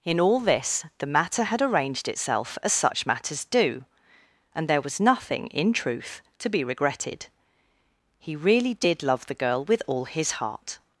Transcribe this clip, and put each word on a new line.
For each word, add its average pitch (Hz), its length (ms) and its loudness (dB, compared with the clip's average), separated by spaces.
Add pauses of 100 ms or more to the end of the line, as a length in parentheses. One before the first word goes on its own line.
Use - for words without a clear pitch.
In 170 160 0
all 202 200 4
this 160 440 0 (140)
the - 80 -4
matter 151 380 0
had 220 180 0
arranged 151 460 0
itself - 560 -2
as - 100 0
such - 320 0
matters - 400 -4
do, 143 400 0 (680)
and 156 120 -2
there 151 140 2
was 143 180 -8
nothing, 220 480 2
in 185 260 2
truth, - 480 -4 (180)
to 240 100 -4
be 196 140 0
regretted. - 640 -2 (920)
He 160 160 -8
really 226 380 4
did 175 300 0
love 131 240 0
the 143 60 -6
girl 127 300 0
with 220 240 2
all 127 180 -2
his 160 260 -2
heart. - 480 -8 (220)